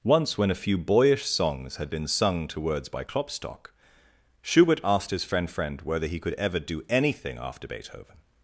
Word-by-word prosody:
Once 150 +6 +4
when 105 -1 +2
a 90 - +1
few 100 0 -1
boyish 125 - +5
songs 65 -2 -1
had - - -7
been 75 -2 -6
sung 85 +1 +1
to - - -9
words 75 -4 -3
by - - -7
Klopstock, - - -7 0.7
Schubert 165 -1 +6
asked 100 0 +1
his 95 -4 -2
friend 90 -2 -2
friend 75 -6 -5
whether 80 0 -3
he 85 +1 -5
could - - -4
ever 100 -4 -1
do 80 +1 -7
anything 125 - 0
after 65 0 -10
Beethoven. - - -13
90 Hz, 185 wpm, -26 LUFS, 75-105 Hz, 0.7 s, Schubert